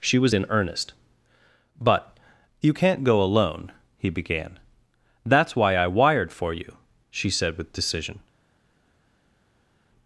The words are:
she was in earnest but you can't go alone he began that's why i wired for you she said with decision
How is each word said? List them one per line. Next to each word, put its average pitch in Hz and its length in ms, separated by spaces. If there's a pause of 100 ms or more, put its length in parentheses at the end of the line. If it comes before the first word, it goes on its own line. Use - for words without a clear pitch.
she - 180
was 123 160
in 98 160
earnest 98 440 (840)
but 113 380 (440)
you 151 120
can't 180 300
go 113 180
alone 92 500 (260)
he 98 120
began 82 500 (680)
that's 143 300
why 101 200
i 90 120
wired 110 460
for 82 220
you - 220 (340)
she - 180
said 82 280
with 87 160
decision - 480 (1800)